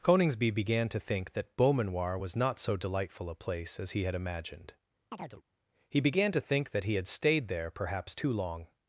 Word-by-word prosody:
Coningsby 160 - +5
began 115 +1 +1
to 110 - -2
think 95 -3 -4
that 105 0 -6
Beaumanoir 95 -9 +2
was 95 -2 -3
not 130 +1 +1
so 105 -5 +1
delightful 95 -2 -4
a 85 - -9
place 85 0 -4
as 95 - -1
he 100 -2 -1
had 95 0 -2
imagined. 90 -2 -7 1.2
He 145 - +2
began 195 +9 +4
to - - +2
think 140 -1 0
that 100 - -1
he 105 0 0
had 95 -1 -2
stayed 150 +2 +4
there 80 -3 -4
perhaps 90 +2 -4
too 145 -4 -1
long. 85 -6 -5
100 Hz, 190 wpm, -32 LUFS, 90-125 Hz, 1.2 s, Coningsby